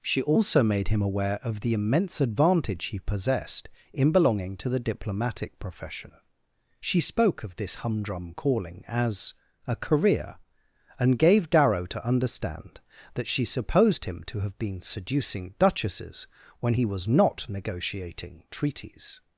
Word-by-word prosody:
She 135 - +1
also 155 - +4
made 100 -3 0
him 105 -1 0
aware 100 0 -1
of 115 -3 -4
the 115 +2 -1
immense 145 - +1
advantage 135 - +2
he 100 - -6
possessed 105 +7 -1 0.2
in 140 +3 +3
belonging 105 - +2
to 125 - -4
the 130 +1 0
diplomatic 115 0 -5
profession. - - -10 0.7
She 175 - +2
spoke 225 - +2
of 95 -5 -11
this 100 -3 0
humdrum 100 -6 -5
calling 95 -6 -3
as 115 -4 0 0.3
a - - -1
Career, - - +1 0.6
and 125 0 +3
gave 170 - +5
Darrow 145 - +4
to - - -7
understand 120 -10 -1 0.3
that - - -5
she - - +3
supposed 220 -5 +3
him 85 -3 -8
to 105 - -6
have 100 0 -6
been 95 -5 -6
seducing 100 -3 0
Duchesses 180 - +1 0.3
when 120 -1 0
he 120 +1 +1
was 100 -2 -2
not 150 - +3
negotiating 90 -3 -5
Treaties. 145 - -3
110 Hz, 140 wpm, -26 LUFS, 95-135 Hz, 0.7 s, gave